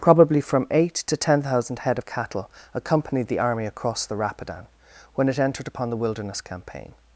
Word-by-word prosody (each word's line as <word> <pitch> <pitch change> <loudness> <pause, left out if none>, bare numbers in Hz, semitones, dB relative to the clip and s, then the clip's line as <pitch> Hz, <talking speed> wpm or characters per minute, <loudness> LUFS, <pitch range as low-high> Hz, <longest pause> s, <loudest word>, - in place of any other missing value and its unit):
Probably 165 -3 +8
from 135 -1 +1
eight 165 +2 +3
to 155 - 0
ten 145 -2 +3
thousand 125 -2 -1
head 125 -1 0
of 125 - -6
cattle - - -6 0.2
accompanied 135 -7 0
the - - -1
army 115 -2 0
across 115 +3 -3
the 105 - -6
Rapidan, 105 -1 -6 0.5
when 135 0 +3
it 135 +1 0
entered 135 -1 0
upon 125 -2 -5
the 115 - -3
Wilderness 110 -3 -4
Campaign. 90 -1 -13
125 Hz, 185 wpm, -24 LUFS, 115-145 Hz, 0.5 s, Probably